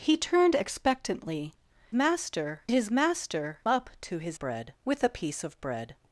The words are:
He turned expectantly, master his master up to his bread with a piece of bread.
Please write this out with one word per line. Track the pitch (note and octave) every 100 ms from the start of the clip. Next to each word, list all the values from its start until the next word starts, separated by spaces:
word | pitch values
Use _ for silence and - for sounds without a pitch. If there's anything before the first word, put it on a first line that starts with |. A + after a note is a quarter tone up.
He | - D#4
turned | - F4 F4+
expectantly, | E4 - - C4+ C4 - F#3+ - D#3+ D3+ _ _ _ _
master | A#3+ D4 E4+ - - D3+ D3+ -
his | B3+ G#3+
master | A#3+ D#4 E4+ - D#3+ D3+ D3+ A3
up | B3+ - -
to | - E3+
his | E3 D#3+
bread | C3+ A#2 A#2 _
with | - C#4
a | B3
piece | - D#3 -
of | D#3+ -
bread. | C#3 A#2 A#2 B2+ _